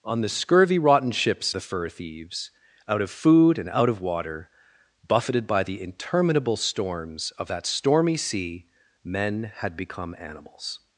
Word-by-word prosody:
On 115 +1 -3
the 105 - -2
scurvy 180 - +5
rotten 140 -5 +5
ships - - 0
the - - -6
fur 85 -3 -6
thieves, 80 0 -10 0.4
out 105 -1 -1
of 100 - -3
food 165 +1 +6
and - - -6
out 120 - +3
of 110 -6 -2
water, 85 -3 -6 0.6
buffeted 120 +1 +1
by 95 - +1
the 95 +1 -8
interminable 135 - 0
storms 80 -6 -4
of - - -7
that - - -6
stormy 160 +3 +2
sea, 90 - -5 0.4
men 105 +5 -4
had 90 -5 -6
become 90 -2 -9
animals. 75 -3 -11
105 Hz, 155 wpm, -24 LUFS, 85-135 Hz, 0.6 s, food